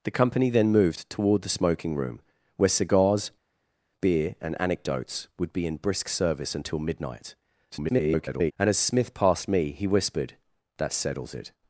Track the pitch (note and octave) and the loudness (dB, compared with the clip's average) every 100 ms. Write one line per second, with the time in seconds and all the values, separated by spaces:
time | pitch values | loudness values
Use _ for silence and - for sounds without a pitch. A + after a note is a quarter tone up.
0 | - - B2+ C3 B2+ A#2 G#2+ G#2+ F2+ - | -4 2 2 4 2 4 6 6 4 0
1 | - - G2+ G#2 F#2 - F2 E2 E2+ D2 | -10 0 2 2 0 -2 0 0 -2 -4
2 | B1+ A1+ _ _ _ - F#2+ - F#2+ G2 | -4 -8 _ _ _ 2 2 2 4 6
3 | F#2+ G#2 - _ _ _ _ _ _ _ | 6 4 -2 _ _ _ _ _ _ _
4 | G2 E2 D#2 - E2 D#2 F2+ E2+ - C2 | 0 2 -2 -6 -8 -4 -2 -2 -2 -4
5 | A#1 - - - E2+ F#2 E2+ D#2+ G2+ F#2 | -6 -12 -14 -8 -6 -4 -6 -4 -4 -4
6 | - - F2 C#2+ C#2 D#2 - D#2 D#2 D#2 | -6 -2 -2 -2 -6 -8 -6 -6 -4 -6
7 | C#2 A#1+ - - _ _ _ - D#2 B2+ | -8 -10 -18 -20 _ _ _ -8 -2 0
8 | D2+ D#2+ - B1+ F2 - G2+ G2 - B2 | 0 -2 -2 -2 -2 2 0 2 0 0
9 | A#2+ - G2 E2+ - G2 D2 D2 G2 G2+ | -2 2 2 2 0 0 0 -4 0 0
10 | - D#2+ C2+ - _ _ _ - D2 - | 0 -4 -6 -10 _ _ _ -8 -6 -4
11 | - C2+ B1 B1+ - _ | -6 -6 -10 -12 -14 _